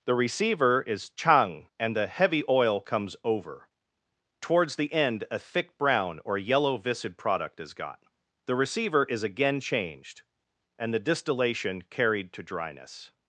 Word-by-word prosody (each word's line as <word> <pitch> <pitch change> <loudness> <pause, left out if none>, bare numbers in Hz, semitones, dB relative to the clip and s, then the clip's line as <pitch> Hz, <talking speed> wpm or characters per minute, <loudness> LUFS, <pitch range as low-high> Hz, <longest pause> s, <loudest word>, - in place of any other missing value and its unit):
The 125 - +2
receiver 125 - +3
is - - -6
chang, - - +4
and 115 0 -1
the 105 -2 +1
"heavy 165 - +2
oil" 120 -6 +4
comes 100 -4 -4
over; 110 -6 -4 0.7
towards 170 -4 +2
the 150 -1 -2
end 135 -9 +1
a - - -3
thick 175 0 -4
brown 95 - +2
or 100 - -1
yellow 135 +5 +2
viscid 115 -5 -4
product - - -2
is - - -12
got. - - -9 0.5
The 125 - 0
receiver 140 - +2
is 115 -4 -4
again 140 +7 +1
changed, 80 - -5 0.6
and 115 0 -3
the 115 - +1
distillation 120 - -1
carried 100 -4 0
to - - -12
dryness. 75 -6 -10
125 Hz, 150 wpm, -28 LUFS, 100-140 Hz, 0.7 s, chang